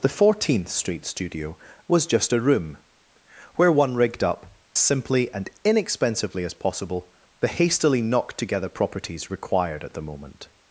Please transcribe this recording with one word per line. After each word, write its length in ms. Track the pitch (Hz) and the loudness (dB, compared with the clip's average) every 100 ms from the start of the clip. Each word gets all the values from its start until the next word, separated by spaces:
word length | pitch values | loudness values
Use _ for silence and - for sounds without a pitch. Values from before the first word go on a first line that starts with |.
The 80 | 139 | 0
Fourteenth 580 | - 208 208 - 117 85 | 4 4 4 0 0 0
Street 380 | - - 85 | -4 -4 -6
studio 540 | - - 87 80 76 85 - - - | -8 -8 -6 -6 -8 -10 -20 -20 0
was 200 | 170 - | 0 2
just 260 | 110 - | 0 2
a 80 | 120 | 2
room, 380 | 123 123 80 71 _ _ _ _ _ - - | 2 2 0 -12 _ _ _ _ _ -20 -10
where 140 | - 175 | 2 4
one 260 | 147 135 | 4 2
rigged 280 | 123 117 - | 4 2 2
up, 380 | 92 85 - - _ - | 0 0 -8 -20 _ -2
simply 520 | - 139 - 131 123 | 0 0 2 0 0
and 160 | 101 95 - | -4 -8 -2
inexpensively 800 | 214 117 - - 123 110 101 95 | 0 2 0 -2 0 0 -4 -4
as 100 | 87 | -6
possible, 560 | - 95 - 90 90 - _ _ _ | -2 -4 -4 -6 -6 -8 _ _ _
the 80 | 117 | -2
hastily 520 | - 175 - 156 131 | 2 2 4 4 4
knocked 380 | 113 123 - - | 2 0 -2 -8
together 300 | 104 98 90 | -4 -2 -4
properties 600 | - 120 98 - 82 - | -2 -2 -2 -8 -10 -8
required 540 | 95 - 95 87 76 | -10 -2 0 0 -6
at 120 | 73 | -8
the 60 | 82 | -10
moment. 500 | 78 73 71 - - _ _ | -10 -12 -14 -18 -20 _ _